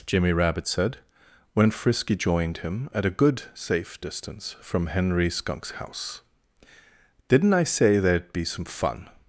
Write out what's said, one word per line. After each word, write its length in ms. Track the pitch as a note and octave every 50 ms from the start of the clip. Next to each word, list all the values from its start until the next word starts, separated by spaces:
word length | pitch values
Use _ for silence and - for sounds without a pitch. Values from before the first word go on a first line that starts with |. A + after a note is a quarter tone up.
| -
Jimmy 280 | - - F#2 F2 F2+ E2+
Rabbit 340 | E2+ E2+ E2+ D#2+ E2+ -
said, 300 | - - - F2+ A#2 C3+ - _ _ _ _ _ _ _ _ _ _ _
when 160 | G#2+ G#2+ A2
Frisky 460 | - - - B2 A#2 - - - G#2+
joined 440 | F#2 - F#2+ E2+ E2+ E2+ E2 E2 -
him 300 | - E2 F2+ A2+ C3+ - -
at 120 | G#2+ F#2+
a 40 | F#2+
good, 340 | F2+ - C#3 D3 C3+ A#2+ - - _
safe 460 | - - - F#2 E2+ F2+ - - -
distance 560 | - E2 - - - - - - - - - -
from 240 | - - - F2+ E2+
Henry 440 | E2 D#2+ F#2+ F2+ F#2 F2+ F2 F2 F2
Skunk's 420 | - - - - D#2 - - -
house. 500 | - - - - - - - - - - _ _ _ _ _ _ _ _ - _ - - _ _ _ _ _ _ _ _ _
"Didn't 260 | _ B2 C3+ F3+ G#3 G3
I 100 | F3+ E3+
say 340 | - - - B2 G#2 G#2
there'd 340 | G2+ F#2+ F#2 F2 E2+ - _
be 120 | - F2+ E2
some 220 | - - - E2+
fun?" 440 | - - - - D2+ A1+ - - - - - _